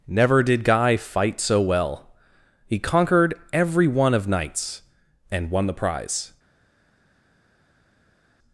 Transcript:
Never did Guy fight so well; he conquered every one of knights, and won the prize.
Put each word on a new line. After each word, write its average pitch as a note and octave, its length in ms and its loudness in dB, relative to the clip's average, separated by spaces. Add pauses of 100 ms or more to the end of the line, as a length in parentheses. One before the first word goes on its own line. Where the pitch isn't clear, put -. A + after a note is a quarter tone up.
Never B2 360 2
did B2 200 0
Guy A#2 340 4
fight G#2+ 420 -2
so G#2 220 2
well; F2 500 -2 (540)
he A2 140 -4
conquered E3+ 540 2 (200)
every E3+ 340 2
one C3 260 2
of G2 140 0
knights, F2 540 -6 (480)
and E2+ 220 -4
won F#2+ 160 0
the F#2 60 -4
prize. D#2+ 600 -6 (2250)